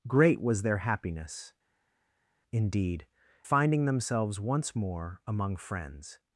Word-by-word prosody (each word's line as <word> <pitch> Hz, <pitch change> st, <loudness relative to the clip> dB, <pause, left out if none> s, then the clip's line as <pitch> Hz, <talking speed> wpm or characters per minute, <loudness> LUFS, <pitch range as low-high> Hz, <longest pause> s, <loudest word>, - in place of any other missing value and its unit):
Great 150 Hz, +6 st, +7 dB
was 115 Hz, -4 st, +1 dB
their 105 Hz, -3 st, +2 dB
happiness, 90 Hz, -7 st, -5 dB, 1.0 s
indeed, 100 Hz, -6 st, -1 dB, 0.4 s
finding 145 Hz, +1 st, +4 dB
themselves 115 Hz, -6 st, 0 dB
once 135 Hz, +8 st, -1 dB
more 90 Hz, -4 st, -5 dB
among 100 Hz, -3 st, -2 dB
friends. 75 Hz, -7 st, -10 dB
105 Hz, 105 wpm, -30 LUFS, 90-120 Hz, 1.0 s, Great